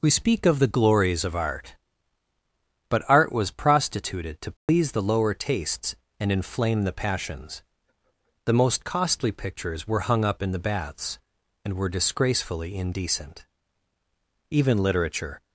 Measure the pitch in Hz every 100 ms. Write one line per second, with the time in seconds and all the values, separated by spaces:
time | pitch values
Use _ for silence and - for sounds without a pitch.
0 | 156 - - 226 185 143 131 127 110 107
1 | 92 85 92 85 78 65 - - _ _
2 | _ _ _ _ _ _ _ _ _ 113
3 | - 143 160 120 98 - 147 147 - 104
4 | - 92 80 78 - - - 170 151 110
5 | 98 113 110 101 - 120 78 - - -
6 | _ _ 101 98 - - 113 110 98 -
7 | 107 92 - 71 64 - _ _ _ _
8 | _ _ _ _ - 117 127 - - 180
9 | 175 - 117 - 98 - 87 82 - 107
10 | - 117 107 101 98 92 104 104 73 -
11 | - - _ _ _ _ 101 92 95 90
12 | - - 127 123 - 82 85 98 92 90
13 | 87 - 73 - _ _ _ _ _ _
14 | _ _ _ _ _ 147 131 107 98 90
15 | 82 - 76 - _